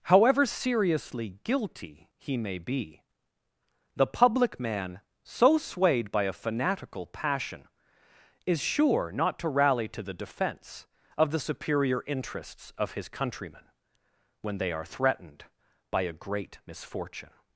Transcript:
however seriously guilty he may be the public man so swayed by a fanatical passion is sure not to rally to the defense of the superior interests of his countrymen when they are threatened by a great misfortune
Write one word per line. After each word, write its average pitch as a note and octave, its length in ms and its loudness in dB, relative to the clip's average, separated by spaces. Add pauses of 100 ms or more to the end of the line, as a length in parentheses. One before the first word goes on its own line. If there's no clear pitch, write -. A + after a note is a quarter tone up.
however A3+ 420 8
seriously D#3+ 960 -2
guilty G#3 720 -4
he C3+ 200 -4
may G2+ 200 -2
be F2+ 460 -6 (920)
the C3 120 4
public B3 520 2
man G2 420 -4 (220)
so D4+ 340 4
swayed D#3 540 0
by G#2 120 2
a G2 100 0
fanatical A#2 720 -4
passion C#3 640 -6 (760)
is E3+ 140 0
sure D3 520 2
not D3+ 280 0
to E3+ 100 -2
rally C3 400 4
to - 120 -8
the F#2+ 120 -6
defense - 720 -6 (300)
of D#3 140 4
the D#3 80 -2
superior C#3 680 0
interests - 720 -8
of G#2+ 140 -2
his G2 160 -6
countrymen - 560 -6 (760)
when G2+ 160 -4
they F#2 140 0
are D#2+ 140 -4
threatened F#2+ 600 -2 (440)
by F#2+ 140 0
a E2+ 100 -4
great G2 540 -6
misfortune - 640 -10 (240)